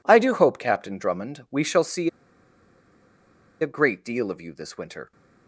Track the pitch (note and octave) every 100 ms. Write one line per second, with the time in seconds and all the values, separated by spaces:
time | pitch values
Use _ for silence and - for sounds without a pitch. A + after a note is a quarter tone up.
0 | - A3+ B3+ G#3 D#3 - B2 G2+ - F#2+
1 | G2 F2+ A2 C#3+ - C#3 D3+ F3+ D#3+ -
2 | E3 _ _ _ _ _ _ _ _ _
3 | _ _ _ _ _ _ D#3 C#3+ D3 F#2
4 | - A#2+ G#2 E2+ E2 D2+ D#2 - E2 -
5 | - _ _ _